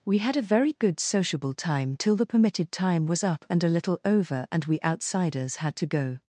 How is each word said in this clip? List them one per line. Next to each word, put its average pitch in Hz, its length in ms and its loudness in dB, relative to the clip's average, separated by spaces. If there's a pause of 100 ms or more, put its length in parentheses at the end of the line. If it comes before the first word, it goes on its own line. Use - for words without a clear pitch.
We 202 140 0
had 220 180 0
a 285 60 2
very 233 320 2
good 185 260 0
sociable 160 540 -2
time 135 460 -2
till 214 160 2
the 220 100 0
permitted 214 460 2
time 175 360 0
was 170 180 -2
up 170 240 -2
and 170 160 2
a 170 40 4
little 170 360 0
over, 185 440 0
and 156 160 -2
we 156 200 0
outsiders 160 720 -2
had 156 180 -4
to 175 120 -4
go. 135 320 -2 (200)